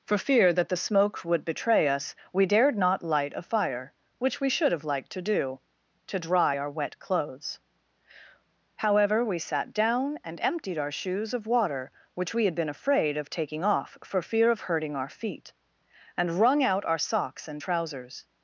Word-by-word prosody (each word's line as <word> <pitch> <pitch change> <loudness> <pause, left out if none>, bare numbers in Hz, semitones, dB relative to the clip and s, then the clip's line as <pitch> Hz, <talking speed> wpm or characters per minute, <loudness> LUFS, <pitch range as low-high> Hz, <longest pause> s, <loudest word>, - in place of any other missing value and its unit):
For 210 - +1
fear 215 -4 +5
that 175 0 +1
the 180 -1 -1
smoke 205 -1 +2
would 170 -2 0
betray 165 +2 +3
us 140 0 -1 0.2
we 195 +1 +4
dared 230 +8 +5
not 185 -2 +2
light 150 -3 0
a - - -6
fire, 135 - -2 0.3
which 260 0 0
we 275 - +1
should 300 +4 +3
have 160 -3 -2
liked 140 -3 -3
to 185 - -6
do, 135 -10 -1 0.5
to 190 - -3
dry 170 -4 +2
our 140 +1 -3
wet 145 -1 -5
clothes. 150 -6 -3 1.1
However, 210 +2 +3
we 190 -6 -1
sat - - -3
down 245 +7 +1
and 165 0 -9
emptied 200 - -1
our 145 -1 -2
shoes 195 +8 -3
of 225 -3 -4
water, 170 - 0 0.2
which 180 +4 -4
we 230 -2 +2
had 180 -5 +2
been 165 -3 -1
afraid 150 - +1
of 150 -1 -5
taking 155 +1 -4
off 210 - 0
for 190 - -1
fear 225 +6 +3
of 230 - 0
hurting 155 -4 -2
our 135 0 -3
feet, 215 -7 -8 0.6
and 175 0 0
wrung 250 +10 +4
out 195 -5 +2
our 165 0 +1
socks 155 - -2
and 150 -1 -8
trousers. 150 -7 -4
180 Hz, 185 wpm, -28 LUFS, 150-215 Hz, 1.1 s, fear